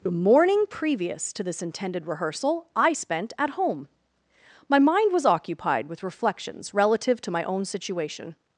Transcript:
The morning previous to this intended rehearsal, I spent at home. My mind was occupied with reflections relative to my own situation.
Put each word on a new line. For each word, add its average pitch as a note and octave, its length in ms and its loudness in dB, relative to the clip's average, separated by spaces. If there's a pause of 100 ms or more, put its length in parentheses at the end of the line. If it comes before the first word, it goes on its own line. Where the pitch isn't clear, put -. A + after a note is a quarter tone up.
The F#3+ 60 0
morning C#4+ 580 6
previous A3+ 640 -4
to G#3 100 -8
this F3+ 180 -6
intended F3 460 -6
rehearsal, F3 580 -2 (100)
I C#4+ 180 4
spent F3+ 460 -4
at C#4+ 140 0
home. G#3+ 380 -4 (800)
My C#4 100 6
mind F4+ 340 6
was D4+ 140 2
occupied D#3 640 0
with E3 160 -10
reflections - 680 -6
relative G#3+ 500 2
to F#3 100 -6
my E3+ 100 -2
own F#3+ 220 -4
situation. E3+ 720 -8 (200)